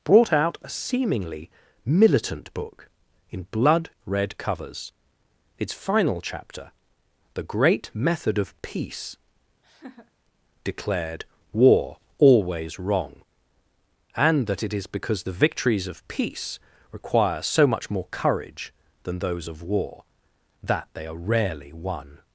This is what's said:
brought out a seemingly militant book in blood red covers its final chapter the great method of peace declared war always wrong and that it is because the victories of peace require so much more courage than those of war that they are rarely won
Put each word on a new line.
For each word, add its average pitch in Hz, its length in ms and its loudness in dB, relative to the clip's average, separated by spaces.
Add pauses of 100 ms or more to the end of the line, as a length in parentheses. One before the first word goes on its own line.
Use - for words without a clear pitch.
brought 214 300 8
out 160 300 2
a - 60 -14
seemingly 98 800 -4 (360)
militant 143 680 4
book - 360 -8 (420)
in 92 200 -8
blood 151 380 2 (160)
red 101 320 -2
covers 80 560 -6 (640)
its 107 160 -4
final 170 480 0
chapter - 500 -12 (640)
the 87 100 -4
great 143 500 0
method 117 440 0
of 101 240 -4
peace - 560 -10 (1500)
declared 85 640 -4 (280)
war 104 460 6 (200)
always 90 600 4
wrong 92 460 -2 (920)
and 139 320 2
that 101 160 -2
it 104 100 -2
is 101 140 -4
because - 380 -4
the 90 140 -6
victories 107 500 0
of - 180 -14
peace - 540 -6 (320)
require 95 500 0
so - 240 4
much 117 240 -2
more 107 220 -2
courage - 600 -4 (300)
than 90 160 -6
those 87 300 -4
of 80 160 -10
war 90 420 -2 (580)
that 90 300 -4
they 80 140 -10
are 82 100 -8
rarely 85 560 -2
won 78 480 -8 (140)